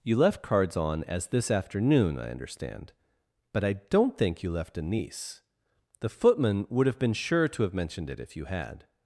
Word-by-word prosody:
"You 115 0 +1
left 200 +9 +5
cards 95 -5 +1
on 80 -1 -1
as 90 +1 -5
this 120 +5 0
afternoon, 100 - +3
I - - -8
understand, 65 +2 -10 0.6
but 110 - 0
I 100 -1 +2
don't 200 - +2
think 85 -2 0
you 90 - -4
left 85 0 -6
a - - -5
niece. 105 +9 -5 0.6
The 115 - -3
footman 115 - +4
would 130 +2 +3
have 130 -2 +1
been 125 -4 +1
sure 165 +8 +2
to 120 - -3
have 100 - -1
mentioned 85 -3 -5
it 70 - -9
if - - -13
you - - -9
had. - - -8
100 Hz, 200 wpm, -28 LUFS, 85-125 Hz, 0.6 s, left